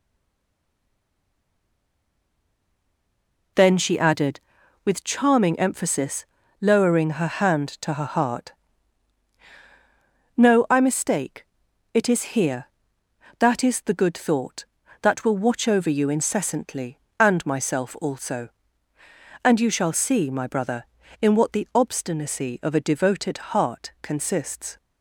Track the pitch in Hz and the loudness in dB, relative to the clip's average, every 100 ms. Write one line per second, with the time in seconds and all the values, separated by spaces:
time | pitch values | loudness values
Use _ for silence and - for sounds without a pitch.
0 | _ _ _ _ _ _ _ _ _ _ | _ _ _ _ _ _ _ _ _ _
1 | _ _ _ _ _ _ _ _ _ _ | _ _ _ _ _ _ _ _ _ _
2 | _ _ _ _ _ _ _ _ _ _ | _ _ _ _ _ _ _ _ _ _
3 | _ _ _ _ _ - 190 185 - 180 | _ _ _ _ _ 4 6 4 0 2
4 | 160 156 143 - _ _ _ _ - 180 | 2 2 -2 -2 _ _ _ _ -4 -4
5 | - - 285 262 180 165 190 - 185 - | -6 -2 2 4 2 0 -2 -2 -6 -4
6 | 175 - - _ _ _ 202 208 185 165 | -4 -8 -14 _ _ _ 2 4 4 2
7 | 156 151 165 - 196 156 143 - - 147 | 0 -2 -4 0 0 0 -2 -8 -8 -6
8 | 143 - 135 123 - _ _ _ _ _ | -4 -2 -2 -4 -12 _ _ _ _ _
9 | _ _ _ _ - - - _ _ _ | _ _ _ _ -20 -20 -20 _ _ _
10 | _ _ _ - 240 233 - 254 262 - | _ _ _ 6 6 6 4 2 2 0
11 | - 175 131 - _ _ _ _ _ 226 | -2 -2 -4 -14 _ _ _ _ _ -2
12 | 233 240 - 233 160 123 - _ _ _ | 2 -2 0 0 0 -2 -12 _ _ _
13 | _ _ - _ 240 233 254 240 - 175 | _ _ -20 _ 2 4 0 0 -4 0
14 | 180 - - 143 123 - - _ _ - | 0 0 -2 -2 -2 -14 -20 _ _ -2
15 | 208 - 226 202 220 240 - 202 170 143 | 0 0 0 2 0 0 0 0 0 0
16 | 143 151 - 208 - 156 - 139 123 - | 0 0 -2 -4 -4 -6 -8 -10 -10 -14
17 | _ - 220 180 147 135 - 139 123 - | _ 0 0 0 -4 -6 -4 -6 -6 -8
18 | 147 135 - 127 117 _ _ _ _ _ | -8 -8 -10 -10 -10 _ _ _ _ _
19 | - - - - 254 226 233 - 170 - | -20 -20 -20 -2 2 4 2 0 -2 -2
20 | - 262 143 131 127 139 127 120 - _ | 0 0 0 -4 -4 -4 -4 -8 -10 _
21 | - - 214 214 - 208 - 233 254 - | -20 0 2 4 2 -2 -2 0 0 -4
22 | - 160 147 - 135 120 160 151 151 147 | -6 -6 -6 -6 -6 -6 -2 -2 0 0
23 | 185 196 - - - 214 143 - - _ | 2 0 -6 -8 -4 0 0 -4 -18 _
24 | - 151 - 180 - - - - _ _ | -8 -6 -2 -4 -4 -12 -14 -16 _ _